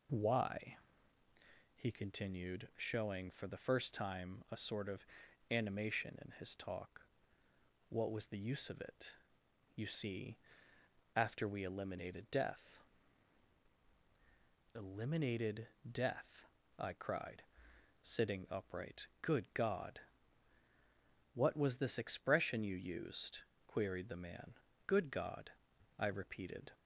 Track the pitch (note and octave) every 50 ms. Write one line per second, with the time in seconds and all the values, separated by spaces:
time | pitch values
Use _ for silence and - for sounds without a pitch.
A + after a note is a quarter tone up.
0 | _ - C3 A2 G#2 G#2 B2 B2+ - - - - - B2+ - - - - - -
1 | - - _ _ - _ - - - - - - - _ _ - - A#2+ - -
2 | G#2 G2+ - - G#2+ G2 F#2 F2+ F2+ F2+ F2+ G2+ A2+ - - - - - - A#2
3 | G#2+ G#2 G2 F#2 F#2 F#2 - - - F#2 - - - - C3 B2+ - - - -
4 | A2 G2 F#2 F#2 F2+ F2+ F#2 A#2+ - - A2+ - - - A#2 G#2 G2+ G2+ G2 F#2
5 | - - - - - - - _ - - A#2 A#2 A2 G2+ G2 G#2 G#2+ G#2+ - -
6 | - A2+ - - - - - - F2 - - - - F#2+ F#2 G2 G#2+ - _ -
7 | - _ _ _ - _ _ _ _ - _ - - _ _ _ _ _ G#2+ A2
8 | A2+ - A2 G#2+ - - A2 G2+ G2+ A2+ C#3 - - - - - - - - _
9 | - - - - - _ - _ _ _ _ _ _ _ - - G#2+ G2 - -
10 | - G#2 F#2+ G2 G#2 G#2+ A2 - - - - - - - - - - - _ -
11 | _ _ _ A2+ A2+ G#2+ - - A2+ G#2 G2+ G2+ F#2+ F#2 F#2+ G2 G2 F#2+ F#2 F#2
12 | F2+ F2+ F2+ F2+ A2+ - - C3+ - - - - - - - - - - - -
13 | - - _ _ _ _ _ - - _ - _ _ - _ _ _ - - _
14 | - _ - _ - - - - - - - _ _ _ _ A#2 G2+ F#2+ G2 G#2
15 | A#2 C#3 D#3+ E3 D3+ B2+ A#2 A2+ A#2 G#2+ G#2 A2 A2+ - - _ - A#2 A#2+ A#2
16 | B2 B2+ - - - - - - - - _ _ _ _ - - G#2+ G2 F2 _
17 | - - G2 - - - - - - - - - - - - - - - _ _
18 | - - - - A2+ G#2 G2+ F#2 F#2 - F#2 F#2+ - - - F2 G2+ - - -
19 | - - - _ - - D#3+ A#2+ G2 - _ - A#2 A2 F#2+ F2 - G2 - -
20 | - - _ _ - - _ - _ - - - _ _ _ - - - _ _
21 | _ - - _ _ _ _ B2 B2+ - - D3+ C#3+ C#3 A#2+ - C3+ A#2+ - -
22 | A2 - - - _ C3 C#3+ E3 - - - A2+ G#2+ G2+ F#2+ F#2 G2 F#2+ E2+ G2
23 | - - - - - - - - - _ _ _ - - - A#2 G#2+ G2 F#2 F2+
24 | F#2 - F#2+ F2 F2 F2 F2+ - - - - - - _ _ _ _ - F#3+ G3+
25 | F3 C3+ - F2+ F2 F2+ - - - - - _ _ _ _ _ - _ _ -
26 | G#2 G#2 G2 G2 F#2 - - - F#2+ F2 - - - - - _ _